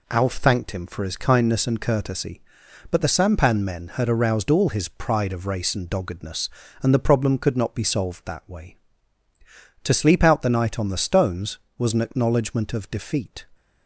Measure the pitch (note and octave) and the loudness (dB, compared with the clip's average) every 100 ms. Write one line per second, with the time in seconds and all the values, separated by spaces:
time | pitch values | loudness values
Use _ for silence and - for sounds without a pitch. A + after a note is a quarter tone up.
0 | _ A2+ B2 - C3+ B2 G#2+ F#2 F2 - | _ 0 0 2 2 2 -2 -10 -10 -6
1 | F#2+ - - B2+ A#2 A2+ - A2+ - A2 | -6 -2 2 4 4 0 -2 -4 -2 -2
2 | - F#2 F2 F2 _ _ - - - E3+ | -4 -8 -10 -12 _ _ -20 -20 -4 0
3 | - - G3 G#3+ C3 A2 G2 E2+ E2+ - | 0 2 2 4 4 2 -2 -6 -8 -4
4 | A#2+ A2+ A#2 A2 G2+ E3 G#3 G#2+ F2 _ | 0 2 2 0 2 2 2 -2 -6 _
5 | - G#2+ G2+ F#2 F#2+ F#2+ F2 G#2 E2+ G2 | -2 0 0 -4 -6 -4 -4 -6 -4 -6
6 | F#2 E2+ D#2+ - - - - - C3+ C3+ | -6 -10 -10 -8 -10 -12 -20 -2 2 4
7 | - C#3 C3+ C3+ D3 B2 A#2 - A2 A2 | 6 4 4 2 0 0 -2 -2 -4 -2
8 | F#2 F2+ - E2+ - F2 E2+ _ _ _ | -4 -6 -12 -12 -12 -16 -16 _ _ _
9 | _ _ _ _ - - - _ - C3+ | _ _ _ _ -20 -20 -20 _ -2 2
10 | D3+ F#3 E3 D3+ B2 A#2 A#2 - G2+ F#2 | 4 6 6 4 2 2 0 -2 -4 -4
11 | - F#3+ C3 F2 G#2 - _ - A#2+ A2 | 2 2 2 -2 -8 -10 _ -4 0 0
12 | A2+ B2+ A#2 A#2+ A2 A#2 G#2+ A#2 - G#2+ | -2 0 0 0 -2 -4 -4 -6 -6 -10
13 | - D3+ G2+ - - - _ _ | -4 -6 -6 -18 -20 -20 _ _